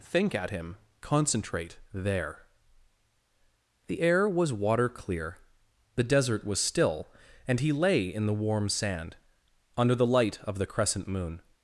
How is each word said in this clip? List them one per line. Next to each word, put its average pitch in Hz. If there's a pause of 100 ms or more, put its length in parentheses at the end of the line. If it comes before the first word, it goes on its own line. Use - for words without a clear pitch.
Think 185
at 95
him, 87 (220)
concentrate.... 113 (140)
There.... 92 (1400)
The 180
air 180
was 170
water 110
clear. 85 (560)
The 123
desert 123
was 104
still, 87 (400)
and 123
he 151
lay 147
in 107
the 104
warm 107
sand, 85 (600)
under 123
the 120
light 120
of 98
the 95
crescent 98
moon. 87 (220)